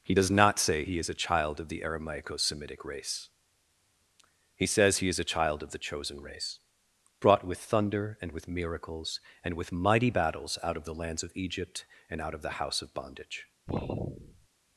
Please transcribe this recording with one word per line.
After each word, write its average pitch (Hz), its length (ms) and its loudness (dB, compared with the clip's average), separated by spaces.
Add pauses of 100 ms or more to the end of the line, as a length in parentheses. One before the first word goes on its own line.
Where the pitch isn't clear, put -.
He 95 120 2
does 95 180 6
not 104 280 8
say 78 260 2
he 87 140 -2
is 80 100 -2
a 80 60 -6
child 78 440 0
of 80 100 -8
the 85 120 -6
Aramaico 78 580 -6
Semitic 73 460 -6
race. - 440 -8 (1300)
He 95 120 0
says 101 320 6
he 95 100 2
is 82 100 0
a 82 60 -2
child 78 380 0
of 73 80 -12
the - 80 -8
Chosen 71 420 -8
Race, - 400 -10 (600)
brought 101 240 8
with 90 140 -4
thunder 104 640 0
and 90 120 -6
with 82 160 -8
miracles 82 720 -6 (220)
and 90 120 -4
with 85 180 -6
mighty 107 380 4
battles 80 540 0
out 85 140 0
of 76 80 -8
the 80 100 -8
lands 82 280 -4
of 85 120 -10
Egypt 92 500 -6 (240)
and 80 120 -6
out 78 140 -4
of 76 80 -10
the 76 80 -4
house - 320 -4
of 69 120 -16
bondage. 67 520 -10 (1300)